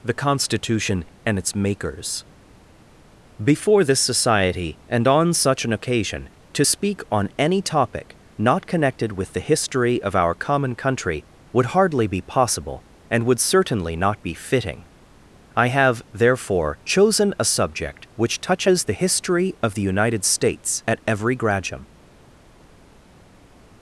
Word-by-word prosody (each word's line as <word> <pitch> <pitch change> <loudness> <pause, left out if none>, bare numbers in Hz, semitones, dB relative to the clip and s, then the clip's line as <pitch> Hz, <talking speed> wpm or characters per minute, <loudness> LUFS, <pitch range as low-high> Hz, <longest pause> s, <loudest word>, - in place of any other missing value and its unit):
THE 120 - -2
CONSTITUTION 115 - -1 0.2
AND 110 -3 +1
ITS 90 -1 -2
MAKERS 100 -1 -4 1.2
Before 195 - +4
this 135 -6 +3
society 95 - +2
and 120 +1 0
on 160 +5 +5
such 135 -5 +3
an 115 - -3
occasion, 105 - -3 0.2
to 145 - +2
speak 200 +7 +1
on 105 -1 0
any 180 +8 +2
topic - - -2 0.2
not 125 - +1
connected 135 - -2
with 95 -1 -7
the 90 - -4
history 125 -4 0
of 100 0 -4
our 85 -2 +2
common 140 -4 -2
country 130 - -3 0.3
would 125 +2 +2
hardly 150 - +2
be 95 -3 -4
possible - - -2 0.2
and 115 0 +1
would 125 -2 +3
certainly 115 - +1
not 100 +4 -1
be 85 - -7
fitting, 115 +4 -4 0.7
I 115 +2 +3
have, 130 -2 +3
therefore, 110 - +1
chosen 205 0 +4
a - - 0
subject 85 -10 -1
which 115 +2 -1
touches 185 -1 +2
the - - -2
history 185 0 +1
of 115 -4 -1
the 105 - -4
United 100 +2 0
States - - +1
at - - 0
every 110 +3 0
gradum. 100 -7 -3
120 Hz, 135 wpm, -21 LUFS, 100-140 Hz, 1.2 s, on